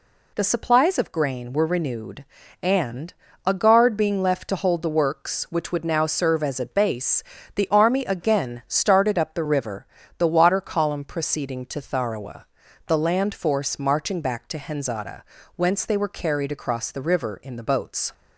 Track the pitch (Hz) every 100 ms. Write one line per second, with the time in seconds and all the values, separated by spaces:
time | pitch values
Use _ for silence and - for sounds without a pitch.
0 | _ _ _ - 196 226 - 247 320 -
1 | 160 165 143 127 120 139 160 180 151 117
2 | 107 104 - - - - 175 196 123 120
3 | 165 _ _ _ - 190 220 226 240 208
4 | 208 196 185 185 - 185 190 175 160 156
5 | 143 156 - - - 170 - 170 165 156
6 | 156 - 165 160 147 131 123 - 208 123
7 | - - - - - - 202 208 220 262
8 | - 185 220 214 127 120 - - - 190
9 | 196 185 156 - 151 143 117 98 - _
10 | - _ 165 165 170 190 - 170 151 147
11 | 139 - - 156 135 127 127 156 - 131
12 | 120 110 98 - - _ _ - - 160
13 | 160 185 202 - 165 139 139 - 139 151
14 | - 180 139 120 _ 151 - 147 131 110
15 | 104 - - - - - 175 196 - 202
16 | 202 - 165 147 139 143 - 117 - 139
17 | 143 180 113 101 135 120 117 135 - -
18 | - _ _